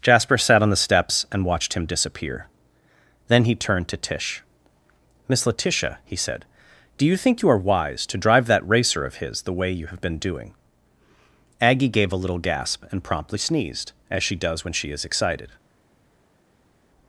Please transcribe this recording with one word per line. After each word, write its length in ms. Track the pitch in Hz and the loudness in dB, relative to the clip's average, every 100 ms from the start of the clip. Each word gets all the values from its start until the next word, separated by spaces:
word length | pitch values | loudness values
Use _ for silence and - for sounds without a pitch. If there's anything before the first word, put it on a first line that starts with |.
Jasper 360 | - 120 - 123 | 6 4 4 0
sat 260 | - 110 | 6 6
on 80 | 104 | 6
the 40 | |
steps 520 | 95 - 92 - - - | 2 4 2 2 -4 -4
and 140 | 98 | -2
watched 300 | 90 85 - | 0 -2 -2
him 100 | - | -4
disappear. 640 | 82 87 - - 76 58 - _ _ _ _ _ _ _ _ | -4 -4 -4 -6 -8 -8 -12 _ _ _ _ _ _ _ _
Then 180 | 120 | 4
he 80 | 117 | 4
turned 340 | 113 - 92 87 | 0 0 -2 -2
to 80 | - | -8
Tish. 440 | - 73 - - _ _ _ _ _ _ _ _ - | -6 -6 -6 -10 _ _ _ _ _ _ _ _ -2
"Miss 180 | 127 | 0
Letitia," 540 | 120 110 - - 69 - | 0 -2 -2 -2 -4 -8
he 100 | _ | _
said, 300 | 90 - 57 - _ _ _ _ - | -6 -6 -6 -12 _ _ _ _ 0
"do 80 | |
you 100 | 147 | 0
think 280 | 185 254 240 | 2 2 2
you 60 | 190 | 4
are 80 | 110 | 4
wise 500 | 92 95 73 67 - | 2 0 0 -6 -8
to 100 | 95 | -2
drive 300 | 110 123 117 | 4 4 6
that 200 | 104 90 | 2 4
racer 380 | 117 117 82 | 2 2 -2
of 100 | 67 | -4
his 280 | - 73 53 | -6 -10 -8
the 100 | - | -6
way 180 | 90 92 | -4 -2
you 160 | 90 80 | -4 -8
have 140 | 87 | -8
been 160 | 90 80 | -6 -4
doing?" 380 | 98 73 53 _ _ _ _ _ _ _ _ _ _ _ | -4 -6 -10 _ _ _ _ _ _ _ _ _ _ _
Aggie 340 | 120 131 131 | 4 4 2
gave 160 | 110 98 | 2 2
a 80 | 92 | 0
little 200 | 92 90 | -2 -2
gasp 440 | 87 73 - - - | -2 -2 -4 -8 -6
and 120 | 95 | -8
promptly 340 | - 82 76 104 | -4 -6 -4 -6
sneezed, 540 | - 160 82 58 - _ _ | -2 -2 -4 -8 -14 _ _
as 140 | 95 | -4
she 120 | - | -4
does 280 | 90 87 82 | -4 -4 -4
when 100 | 87 | -6
she 160 | 80 73 | -8 -8
is 160 | 73 | -10
excited. 460 | - - 95 78 - _ _ _ _ _ _ _ _ _ _ _ _ _ _ _ | -6 -2 -2 -4 -10 _ _ _ _ _ _ _ _ _ _ _ _ _ _ _